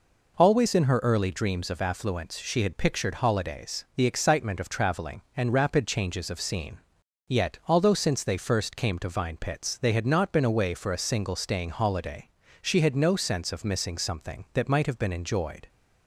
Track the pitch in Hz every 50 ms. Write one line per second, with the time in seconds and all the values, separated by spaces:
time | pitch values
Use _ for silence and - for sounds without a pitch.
0 | _ _ _ _ _ _ _ - 170 196 220 247 240 - - 185 147 127 131 117
1 | - 120 117 107 98 95 90 - 117 101 92 90 87 - 90 - 95 90 90 -
2 | - 107 90 85 78 - - - - - - 127 101 95 - - - - - -
3 | - 101 76 - - 120 107 98 - 76 73 65 - - - - - _ _ -
4 | 127 123 - - - 170 156 151 - 107 95 87 90 - - - 113 95 87 -
5 | 82 73 - - _ _ _ - 123 120 113 135 139 147 - 156 113 - - 117
6 | 98 87 - 92 82 - 87 - - - 101 90 76 - - - _ _ _ _
7 | _ _ _ _ _ _ 131 117 92 - - - _ - 165 175 175 208 196 -
8 | - 165 139 - - - 98 90 - - 123 110 - - - - - 113 90 90
9 | - 92 85 104 87 82 82 - - 101 82 - - - - - - 120 104 113
10 | 110 127 156 170 196 - - 160 135 117 110 113 110 90 85 - - 104 90 87
11 | - - 127 107 95 90 90 - - - 107 90 87 85 82 - 113 104 95 90
12 | - - - 95 - _ _ _ _ - - _ - - - 180 156 156 127 139
13 | 151 170 196 185 - - 110 90 87 - 92 - - 104 95 - - - 85 -
14 | - - 85 78 - 98 82 - - _ _ 127 117 - 139 147 151 - 123 -
15 | 120 98 87 85 87 - 117 98 82 71 - - - _ _ _ _ _ _ _
16 | _